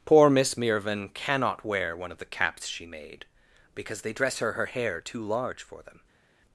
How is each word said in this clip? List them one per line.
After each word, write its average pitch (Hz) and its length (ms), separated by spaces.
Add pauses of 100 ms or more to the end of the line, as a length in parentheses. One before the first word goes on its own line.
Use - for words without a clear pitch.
Poor 151 240
Miss 135 280
Mirvan 104 520
cannot 131 540
wear 92 320
one 90 160
of 85 60
the - 80
caps - 420
she - 180
made, 78 400 (500)
because 104 260
they 110 120
dress 131 260
her 110 140
her 113 120
hair 107 340
too 113 240
large 107 400
for 80 200
them. - 180 (540)